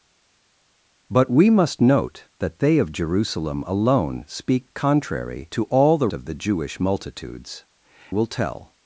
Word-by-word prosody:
But 130 0 +3
we 165 - +7
must 185 - +3
note 135 +3 +3
that 80 +1 -5
they 155 +3 +4
of 75 - +1
Jerusalem 80 -4 -3
alone 95 - 0
speak 130 -1 -3
contrary 70 - -2
to 110 - -2
all 140 +7 +4
the 125 -7 0
of 65 -6 -10
the - - -7
Jewish - - -4
multitudes, 90 -9 -6 0.4
will 110 +4 -1
tell. - - -6
110 Hz, 135 wpm, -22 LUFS, -, 0.4 s, we